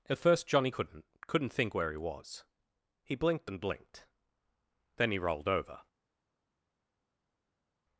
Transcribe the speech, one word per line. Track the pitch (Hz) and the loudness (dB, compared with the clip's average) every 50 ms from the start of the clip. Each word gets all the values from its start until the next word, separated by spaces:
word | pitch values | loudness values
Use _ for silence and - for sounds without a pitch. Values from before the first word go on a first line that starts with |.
| _ | _
At | - 139 | -4 -4
first | - - 170 170 160 - | 4 6 6 6 6 2
Johnny | - - 139 131 131 | 2 2 4 4 2
couldn't | - - 98 - - 76 - _ _ _ - | -2 -4 -6 -6 -8 -20 -20 _ _ _ -8
couldn't | - - 165 143 117 | 0 0 0 0 0
think | - - 123 104 - | 0 -2 -2 0 0
where | 98 82 78 | -2 -2 -2
he | 76 | -2
was. | 76 80 85 73 69 - - - - - _ _ _ _ _ _ _ _ _ _ _ | -4 -6 -6 -6 -8 -14 -16 -18 -18 -18 _ _ _ _ _ _ _ _ _ _ _
He | _ _ 143 | _ _ -4
blinked | 120 160 165 165 147 _ - | 0 2 0 0 0 _ -8
and | 98 87 | -8 -4
blinked. | 101 98 82 - - _ - - - _ _ _ _ _ _ _ _ _ _ _ _ _ _ _ _ _ _ | -4 -4 -4 -4 -8 _ -20 -20 -20 _ _ _ _ _ _ _ _ _ _ _ _ _ _ _ _ _ _
Then | - 120 113 | -2 0 0
he | 101 95 | 0 0
rolled | 87 87 80 73 73 95 | 0 0 -2 0 0 0
over. | 95 87 71 - 71 - - _ _ _ _ _ _ _ _ _ _ _ _ _ _ _ _ _ _ _ _ _ _ _ _ _ _ _ _ _ _ _ _ _ _ _ _ _ _ _ _ _ _ | 0 0 0 -4 -14 -18 -20 _ _ _ _ _ _ _ _ _ _ _ _ _ _ _ _ _ _ _ _ _ _ _ _ _ _ _ _ _ _ _ _ _ _ _ _ _ _ _ _ _ _